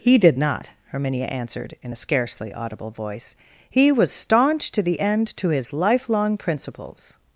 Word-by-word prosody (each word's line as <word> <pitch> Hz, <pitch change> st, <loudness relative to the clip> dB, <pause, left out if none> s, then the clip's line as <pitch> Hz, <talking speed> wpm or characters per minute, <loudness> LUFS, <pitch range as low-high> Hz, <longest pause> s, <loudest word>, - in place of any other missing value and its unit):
"He 250 Hz, +1 st, +7 dB
did 170 Hz, -, +6 dB
not," 150 Hz, +1 st, -2 dB, 0.2 s
Herminia 135 Hz, -2 st, -3 dB
answered, 120 Hz, -3 st, -7 dB
in 120 Hz, -, -10 dB
a 120 Hz, -, -8 dB
scarcely 120 Hz, -5 st, 0 dB
audible 110 Hz, -1 st, -9 dB
voice. 105 Hz, 0 st, -8 dB, 0.3 s
"He 270 Hz, +2 st, +5 dB
was 270 Hz, -6 st, +4 dB
staunch 275 Hz, +7 st, +4 dB
to 210 Hz, -, 0 dB
the 175 Hz, -2 st, -2 dB
end 210 Hz, +2 st, 0 dB
to 180 Hz, -, -2 dB
his 140 Hz, -3 st, -2 dB
lifelong 210 Hz, -, +1 dB
principles." 165 Hz, -8 st, -6 dB
155 Hz, 165 wpm, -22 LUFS, -, 0.3 s, He